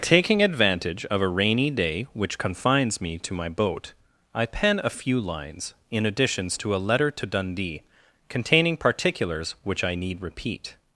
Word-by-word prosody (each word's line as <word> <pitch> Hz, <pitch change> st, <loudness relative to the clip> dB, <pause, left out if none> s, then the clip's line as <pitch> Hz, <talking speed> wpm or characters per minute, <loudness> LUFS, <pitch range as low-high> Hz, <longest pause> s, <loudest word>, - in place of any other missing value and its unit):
"Taking 180 Hz, +5 st, +6 dB
advantage 100 Hz, -, +3 dB
of 100 Hz, -2 st, -1 dB
a 95 Hz, -, +3 dB
rainy 105 Hz, +9 st, +3 dB
day 115 Hz, -, -1 dB
which 100 Hz, -4 st, -3 dB
confines 125 Hz, +4 st, +1 dB
me 85 Hz, -4 st, -6 dB
to 100 Hz, -, -7 dB
my 85 Hz, -2 st, -5 dB
boat, 80 Hz, -, -3 dB, 0.4 s
I 115 Hz, 0 st, 0 dB
pen 205 Hz, -, +2 dB
a -, -, +1 dB
few 130 Hz, -2 st, -1 dB
lines, 85 Hz, -4 st, -7 dB, 0.2 s
in 110 Hz, -1 st, 0 dB
additions 100 Hz, -4 st, 0 dB
to 105 Hz, -2 st, -2 dB
a -, -, +1 dB
letter 120 Hz, +10 st, +2 dB
to -, -, -7 dB
Dundee, 95 Hz, -5 st, -4 dB, 0.4 s
containing 160 Hz, +7 st, +4 dB
particulars 85 Hz, -, 0 dB
which 95 Hz, -2 st, -2 dB
I 90 Hz, -2 st, 0 dB
need 90 Hz, 0 st, -6 dB
repeat. 85 Hz, -3 st, -8 dB
100 Hz, 165 wpm, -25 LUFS, 90-130 Hz, 0.4 s, Taking